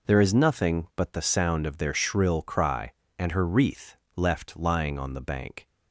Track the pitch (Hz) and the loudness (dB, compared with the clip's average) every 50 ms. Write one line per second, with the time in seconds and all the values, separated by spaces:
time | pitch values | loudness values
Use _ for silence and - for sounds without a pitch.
0 | _ - 104 104 101 95 101 123 151 160 139 - 95 85 82 85 80 - _ - | _ 6 6 6 6 6 6 4 4 4 2 2 0 0 0 0 -4 -6 _ -4
1 | 90 - - 82 - - - 98 87 85 82 80 76 78 73 - 82 73 69 - | -4 -4 -4 -6 -4 -2 0 0 0 0 0 0 -2 -4 -4 -4 -4 -4 -2 -2
2 | - - - 101 95 90 82 80 - - - 98 82 73 65 58 53 57 _ _ | -4 -2 0 2 2 2 2 -2 -4 -4 -2 0 0 0 -2 -4 -8 -12 _ _
3 | _ _ _ - 92 82 76 95 92 85 90 123 139 98 - - - - - _ | _ _ _ -6 -6 -2 -2 -2 -2 2 2 2 2 2 -2 -8 -18 -20 -20 _
4 | _ _ _ - 90 87 82 - - - - - 82 85 85 82 78 73 71 69 | _ _ _ -2 0 0 0 -2 -6 -16 -10 -4 -2 0 0 0 -2 -4 -4 -6
5 | 67 67 67 67 64 - 71 65 64 - - - - _ _ _ _ _ | -8 -8 -8 -10 -8 -8 -8 -8 -8 -12 -16 -18 -20 _ _ _ _ _